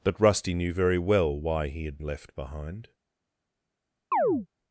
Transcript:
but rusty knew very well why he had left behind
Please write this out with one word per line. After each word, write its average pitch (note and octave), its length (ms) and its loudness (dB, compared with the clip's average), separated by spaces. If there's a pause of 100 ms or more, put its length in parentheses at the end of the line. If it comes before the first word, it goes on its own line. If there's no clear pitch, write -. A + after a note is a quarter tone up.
but F#2+ 160 -2
rusty G2+ 340 4
knew F2 200 0
very F2+ 240 2
well F2 400 2
why D#2 300 -2
he D#2 180 -8
had D2 160 -10
left D2 320 -10
behind D2+ 540 -10 (1800)